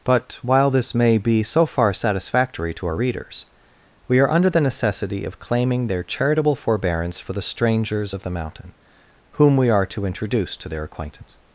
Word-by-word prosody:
"But, 125 -1 0
while 135 +2 +3
this 130 -3 +2
may 120 -1 +4
be 110 +1 +1
so 160 +10 +4
far 115 -9 +1
satisfactory 100 -3 -1
to 90 - -6
our 80 -2 -3
readers, 125 0 -4 0.6
we 125 +1 +4
are 135 - +4
under 175 +4 +4
the 170 -2 +2
necessity 105 -7 -1
of - - -9
claiming 125 0 -1
their 90 -3 -3
charitable 150 - +1
forbearance 90 -7 -2
for - - -9
the - - -5
strangers 110 -3 -1
of 95 0 -8
the 90 - -6
mountain 80 -3 -9 0.6
whom 145 -2 +5
we 125 -2 +3
are 100 -3 +3
to 100 +1 -6
introduce 100 +2 -3
to 95 - -11
their 80 -1 -6
acquaintance. 75 -1 -13
115 Hz, 180 wpm, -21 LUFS, 95-130 Hz, 0.6 s, whom